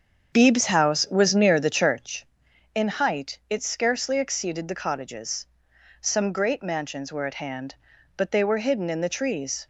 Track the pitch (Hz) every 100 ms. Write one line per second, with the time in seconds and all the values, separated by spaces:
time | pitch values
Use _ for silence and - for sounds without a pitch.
0 | _ _ _ 240 254 240 - 175 151 156
1 | - 190 196 202 208 160 147 - 165 120
2 | - - _ _ _ _ _ 220 214 -
3 | 269 147 139 - _ 214 - - 233 247
4 | - 269 269 - 185 160 170 185 175 139
5 | 131 113 110 - - _ _ _ _ _
6 | - 214 202 196 202 277 185 160 147 143
7 | 139 151 139 - 143 131 135 - _ _
8 | _ - 190 214 202 220 233 254 170 160
9 | 175 - 269 170 139 -